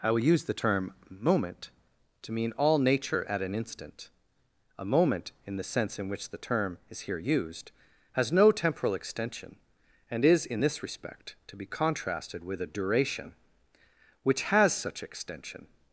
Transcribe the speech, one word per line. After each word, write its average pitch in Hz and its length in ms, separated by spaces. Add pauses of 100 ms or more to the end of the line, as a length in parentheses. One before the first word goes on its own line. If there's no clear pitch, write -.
I 110 60
will 117 140
use 165 220
the 110 100
term 95 400 (140)
'moment' 101 600 (540)
to - 80
mean 113 220
'all 151 260
nature 131 460
at 98 180
an 92 100
instant.' - 560 (720)
A 95 60
moment, 120 460 (140)
in 98 120
the 95 60
sense - 360
in 98 100
which 98 200
the - 100
term 101 400 (100)
is - 120
here 92 180
used, 92 520 (420)
has 123 180
no 196 200
temporal 147 440
extension, - 640 (520)
and 117 160
is 165 200
in 113 180
this 143 200
respect - 540 (120)
to 101 100
be 98 80
contrasted 92 800
with 90 160
a 90 60
duration 101 680 (880)
which 135 200
has 202 300
such - 300
extension. - 640 (260)